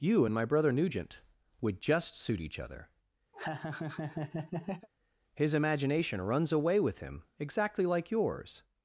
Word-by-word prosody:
You 200 - +6
and 110 -1 +1
my 115 0 +1
brother 150 +3 +4
Nugent 140 - -1 0.4
would 105 -3 -2
just 165 +3 +2
suit 110 -6 -1
each 80 -2 -8
other. - - -12 2.4
His 150 +1 +2
imagination 150 - +2
runs 140 - +1
away 165 +6 +4
with - - 0
him, 70 +4 -11 0.2
exactly 205 +6 0
like 175 -1 0
yours." 225 -1 -1
150 Hz, 130 wpm, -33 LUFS, 115-170 Hz, 2.4 s, You